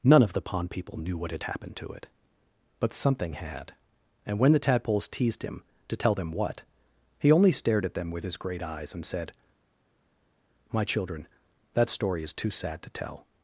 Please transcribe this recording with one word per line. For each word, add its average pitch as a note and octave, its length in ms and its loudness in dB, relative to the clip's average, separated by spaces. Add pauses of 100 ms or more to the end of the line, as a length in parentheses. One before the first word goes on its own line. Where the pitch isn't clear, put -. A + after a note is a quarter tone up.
None C#3 200 10
of F#2+ 100 2
the F#2 80 0
pond F2+ 300 -4
people - 260 -8
knew F2 180 -2
what E2+ 140 -4
had D#2+ 140 -6
happened - 320 -8
to - 140 -10
it, - 180 -12 (720)
but A#2 140 0
something B2+ 400 0
had, C#2+ 400 -10 (520)
and G#2 140 -2
when C3+ 120 6
the D3+ 80 6
Tadpoles A#2 480 2
teased - 360 -2
him - 200 -10 (260)
to A#2 80 -4
tell A2 180 2
them E2+ 160 -4
what, F#2 320 -4 (560)
he D3 120 4
only F3+ 200 6
stared G#2+ 340 0
at F2 80 -4
them E2+ 160 -4
with E2+ 140 -4
his F2 140 -4
great F2+ 260 -6
eyes D#2 320 -8
and F2+ 100 -6
said, E2+ 260 -2 (1400)
"My A2 140 2
children, F2 420 -4 (460)
that A#2 160 4
story F2+ 340 -2
is D#2 100 -2
too - 180 -2
sad D#2+ 320 -4
to - 80 -16
tell." - 360 -10 (160)